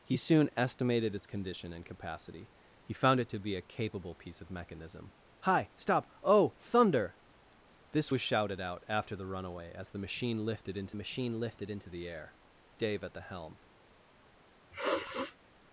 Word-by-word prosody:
He 130 - +1
soon 155 -3 +7
estimated 120 -3 +2
its 95 -4 -8
condition 95 -3 -7
and 85 +1 -13
capacity. - - -11 0.3
He - - -7
found 130 0 +6
it 120 -2 -1
to 110 - -5
be 100 0 -3
a 90 - -5
capable 100 -4 -6
piece 90 -2 -15
of - - -16
mechanism. 85 -3 -12 0.3
"Hi, - - +4
stop, - - +2
Oh, 195 -4 +7
thunder!" 235 -4 +4 0.7
This 150 -1 +1
was 130 -3 +2
shouted 100 -4 +1
out 90 -1 -6
after 105 0 -1
the 95 0 -9
runaway 90 -2 -8
as 95 +1 -12
the 100 - -8
machine 110 +3 -2
lifted 105 -3 -5
into 100 +1 -7
machine 115 +2 -3
lifted 110 -3 -5
into 100 -1 -8
the 85 0 -9
air, 75 -5 -11 0.4
Dave 105 -3 -1
at - - -10
the - - -10
helm. - - -12
100 Hz, 160 wpm, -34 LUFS, 90-120 Hz, 0.7 s, soon